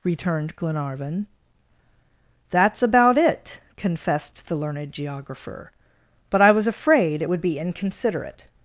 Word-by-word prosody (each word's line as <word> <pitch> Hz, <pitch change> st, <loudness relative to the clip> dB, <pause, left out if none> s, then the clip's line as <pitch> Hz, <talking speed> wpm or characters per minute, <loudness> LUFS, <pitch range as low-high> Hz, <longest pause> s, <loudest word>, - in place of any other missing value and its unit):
returned 170 Hz, -1 st, -3 dB
Glenarvan. 150 Hz, +3 st, -5 dB, 1.2 s
"That's 195 Hz, +5 st, +3 dB
about 245 Hz, +2 st, +6 dB
it," 320 Hz, 0 st, 0 dB, 0.2 s
confessed 150 Hz, -5 st, -4 dB
the 170 Hz, -, -3 dB
learned 150 Hz, -1 st, -6 dB
geographer; 140 Hz, -2 st, -11 dB, 0.6 s
"but 195 Hz, -, +2 dB
I 205 Hz, +1 st, +10 dB
was 215 Hz, +2 st, +1 dB
afraid 225 Hz, -, +2 dB
it 160 Hz, -, -3 dB
would 180 Hz, -1 st, -2 dB
be 165 Hz, -4 st, -2 dB
inconsiderate." 190 Hz, +7 st, -5 dB
170 Hz, 120 wpm, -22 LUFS, 150-205 Hz, 1.2 s, I